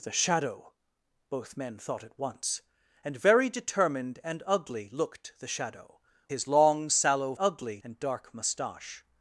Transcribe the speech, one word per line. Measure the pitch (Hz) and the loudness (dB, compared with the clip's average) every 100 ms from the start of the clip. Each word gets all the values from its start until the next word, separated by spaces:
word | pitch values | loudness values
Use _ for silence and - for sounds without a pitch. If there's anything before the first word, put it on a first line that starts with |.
"The | 113 | -2
shadow!" | - - 165 139 98 - _ _ _ _ _ _ | 0 2 2 2 -6 -16 _ _ _ _ _ _
both | 135 110 | -8 -6
men | - 131 104 | -8 -8 -8
thought | - 117 | -8 -8
at | 110 - | -8 -8
once; | 135 107 - - _ _ _ _ | -8 -4 -6 -6 _ _ _ _
and | 147 | -10
very | 127 190 233 262 | 2 6 6 4
determined | 247 233 202 175 135 127 123 | -4 -4 2 2 2 -4 -8
and | 165 160 185 | -8 -8 0
ugly | 196 147 117 101 | 0 0 -8 -8
looked | 131 156 - - _ | -2 -2 -4 -20 _
the | 127 | -8
shadow, | - 120 - - _ _ _ _ | -6 -6 -10 -20 _ _ _ _
his | 131 131 | -8 4
long, | 147 156 151 156 | 6 8 6 0
sallow | - 151 139 135 131 | 2 4 2 0 0
ugly, | 196 156 120 104 | 0 0 -10 -8
and | 120 113 | -12 -6
dark | 143 120 - | -4 -4 -8
moustache. | 117 - - 123 82 - - _ _ | -6 -6 -4 -6 -6 -14 -16 _ _